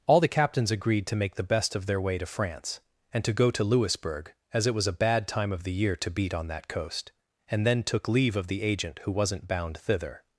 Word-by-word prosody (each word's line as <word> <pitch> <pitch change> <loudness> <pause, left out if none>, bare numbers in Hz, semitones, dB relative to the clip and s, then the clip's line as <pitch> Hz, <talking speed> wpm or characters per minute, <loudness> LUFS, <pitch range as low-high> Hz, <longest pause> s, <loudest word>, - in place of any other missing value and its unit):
All 170 - +9
the 155 - +5
captains 140 -7 +2
agreed 105 -1 +1
to 115 - -2
make 100 -3 -1
the - - -3
best 110 +2 +2
of 95 -2 -4
their 100 -2 0
way 95 -1 -1
to 90 - -5
France, 85 - -4 0.3
and 115 -2 0
to 115 - +1
go 120 +3 +5
to 110 - 0
Louisbourg, 110 -4 0 0.2
as 115 -1 +3
it 125 - +3
was 105 -1 +1
a 100 - 0
bad 110 +1 +2
time 105 -1 -1
of 90 -2 -5
the 95 - -4
year 95 0 +1
to - - -2
beat 90 +1 -2
on 80 -1 -4
that 80 0 -8
coast, - - -5 0.4
and 110 0 0
then 120 -1 +4
took 110 +1 -1
leave 120 -1 +3
of 95 -3 -2
the 95 +2 -3
agent 100 -6 -1
who 100 - -2
wasn't 100 -2 -1
bound 85 -4 -3
thither. - - -3
105 Hz, 250 wpm, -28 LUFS, 95-115 Hz, 0.4 s, All